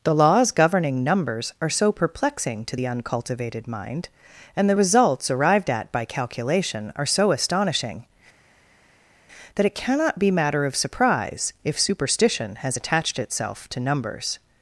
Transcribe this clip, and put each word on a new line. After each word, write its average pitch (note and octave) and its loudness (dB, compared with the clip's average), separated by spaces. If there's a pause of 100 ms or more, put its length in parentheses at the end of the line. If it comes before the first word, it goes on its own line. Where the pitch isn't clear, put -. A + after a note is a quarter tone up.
The D#3+ 2
laws E3+ 6
governing D#3+ 2
numbers B2+ 0
are D#3+ 0
so G#3 2
perplexing D#3 -2
to - -8
the B2+ -4
uncultivated A#2+ -4
mind, A#2 -8 (460)
and G3+ 2
the G3+ 4
results G3 4
arrived D3+ 2
at A2 -4
by A#2 -4
calculation B2 -4
are C#3+ -4
so G3 2
astonishing, D#3 -2 (1500)
that G3+ 2
it F#3+ 0
cannot D4 0
be G3 4
matter D3 2
of C#3 -2
surprise - -2 (140)
if D3+ -2
superstition - 0
has C3 -4
attached - -2
itself - -6
to - -8
numbers. B2 -4 (240)